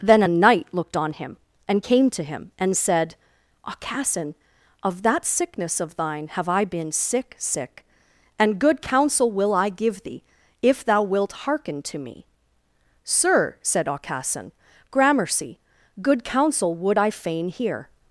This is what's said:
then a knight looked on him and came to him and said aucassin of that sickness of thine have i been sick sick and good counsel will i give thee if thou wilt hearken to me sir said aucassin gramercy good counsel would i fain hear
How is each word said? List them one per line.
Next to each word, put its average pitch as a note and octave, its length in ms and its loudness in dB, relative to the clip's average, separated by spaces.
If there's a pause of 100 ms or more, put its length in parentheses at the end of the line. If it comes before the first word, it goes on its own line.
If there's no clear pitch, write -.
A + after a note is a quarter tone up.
then G#3+ 220 8
a F#3+ 80 4
knight F3 440 4
looked F3 240 -6
on D#3 160 -2
him C3+ 240 -12 (300)
and G3+ 160 2
came B3+ 300 4
to - 120 -6
him C#3+ 360 -10
and F#3+ 180 0
said E3 380 0 (520)
aucassin G3 680 -6 (480)
of F#3 180 -4
that A3+ 240 0
sickness - 560 -4
of D#3+ 160 -6
thine D#3 360 -4
have E3+ 140 -4
i F#3+ 180 2
been E3 260 -6
sick - 480 -4
sick - 440 -8 (540)
and G#3+ 220 2
good D4 240 2
counsel C4 480 2
will G3+ 240 0
i G3 160 2
give G3+ 320 -4
thee - 180 -12 (400)
if B3+ 240 4
thou G#3 160 4
wilt G3+ 320 0
hearken C#4 480 -6
to - 160 -10
me C3+ 300 -14 (760)
sir E4+ 580 2
said E3 240 -2
aucassin C#3 640 -6 (400)
gramercy B3+ 680 0 (400)
good A#3+ 240 2
counsel C4 520 0
would G3 240 0
i G#3 100 2
fain E3+ 400 -4
hear E3+ 400 -6 (220)